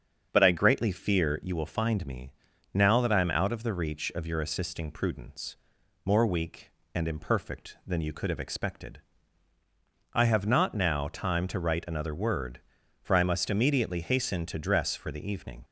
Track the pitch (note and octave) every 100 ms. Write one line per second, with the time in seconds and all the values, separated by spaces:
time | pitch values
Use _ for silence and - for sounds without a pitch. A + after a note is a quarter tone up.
0 | _ _ _ G#2 F#2+ F2 G#2 A2 A2+ F2+
1 | - G2 D#2 D2+ F#2 E2+ D2+ - A2+ G#2+
2 | D2 B1+ C2 _ _ _ _ G2 G2+ A#2
3 | A#2+ G2+ F2 D2+ G2 A2+ A2+ F2+ D#2+ D#2
4 | - - E2 D#2+ D#2 - F2 - D#2 -
5 | F#2 C#2+ A#1 - - - _ _ _ _
6 | - G#2 A#2 F2 E2 - - _ _ E2+
7 | E2 D#2 - A2 - D2 - - - F2
8 | D#2 C#2+ F#2 D2 - - G2 - A#1 A#1+
9 | _ _ _ _ _ _ _ _ _ _
10 | _ - A#2 A2 G2+ C3 F#3+ G#2+ F2 D2
11 | D2 - F#2+ F2 F2+ G2 E2 D#2+ - D#2+
12 | D#2 D#2 A2+ E2 B1+ - _ _ _ _
13 | - F#2 F2+ F2 - G#2 C3+ C#3 A2 F2
14 | E2+ B2+ - F2+ E2 D#2+ D#2+ F#2 D#2+ -
15 | - D2 G2 G2+ - A#1 -